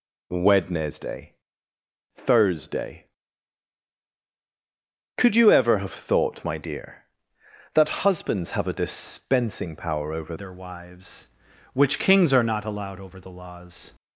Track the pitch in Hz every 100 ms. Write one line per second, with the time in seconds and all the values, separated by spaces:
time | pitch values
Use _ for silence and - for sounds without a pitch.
0 | _ _ _ 90 92 98 87 82 78 -
1 | 60 62 - _ _ _ _ _ _ _
2 | _ - - 120 101 80 - 69 57 78
3 | _ _ _ _ _ _ _ _ _ _
4 | _ _ _ _ _ _ _ _ _ _
5 | _ - 240 214 226 151 117 104 98 -
6 | - 92 73 - 82 78 78 71 - -
7 | _ _ _ _ _ - - - 147 -
8 | 202 185 - 107 85 107 92 87 87 -
9 | - - _ 127 117 - 87 78 87 76
10 | 76 80 78 82 98 92 90 87 87 90
11 | 92 - - _ _ _ _ 131 143 -
12 | - 196 165 131 117 107 110 104 98 95
13 | 95 95 92 90 90 87 90 - - -
14 | _